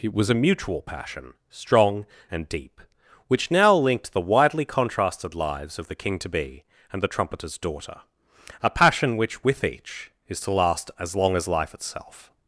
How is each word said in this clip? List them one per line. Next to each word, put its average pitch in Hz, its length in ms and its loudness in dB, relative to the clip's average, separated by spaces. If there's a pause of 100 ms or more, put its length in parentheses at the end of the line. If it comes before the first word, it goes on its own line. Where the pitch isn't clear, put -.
It 107 120 -4
was 101 160 2
a 123 40 4
mutual 117 480 0
passion, - 520 -14 (160)
strong 104 560 4 (260)
and 82 180 -6
deep, 73 320 -10 (460)
which - 240 0
now 202 240 6
linked 131 380 0
the 95 80 0
widely 135 440 4
contrasted 98 720 -2
lives 76 420 -6
of 82 120 -10
the 80 60 -8
King 98 240 -4
to 95 100 -10
be 71 340 -6 (280)
and 95 120 -4
the 98 40 0
trumpeter's - 520 -6
daughter 76 400 -8 (640)
a 117 100 2
passion 139 460 2
which, - 280 -2
with 135 180 2
each, - 480 -8 (160)
is - 140 -10
to - 100 -4
last 90 480 2
as 90 160 -8
long 95 220 2
as 82 100 -2
life 80 260 -2
itself. - 580 -14 (160)